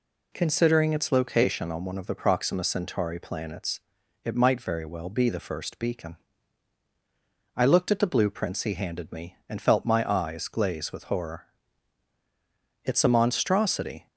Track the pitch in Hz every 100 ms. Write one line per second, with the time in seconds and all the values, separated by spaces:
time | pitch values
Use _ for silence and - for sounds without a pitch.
0 | _ _ _ - 165 - 165 160 156 151
1 | - 131 127 120 120 - 85 82 92 95
2 | 95 - 107 92 - 95 87 92 90 -
3 | 85 85 - 82 80 78 - - _ _
4 | _ _ 120 113 131 123 - 82 80 82
5 | 87 110 123 87 - 76 - - 120 120
6 | 82 82 _ _ _ _ _ _ _ _
7 | _ _ _ _ _ 123 127 175 - 202
8 | 190 123 104 - 95 92 110 87 92 85
9 | 82 82 85 _ _ 110 - 107 117 113
10 | - 101 80 80 - 117 101 80 - 85
11 | - 98 82 82 _ _ _ _ _ _
12 | _ _ _ _ _ _ _ _ - -
13 | 127 120 120 - - 190 214 - 78 73
14 | _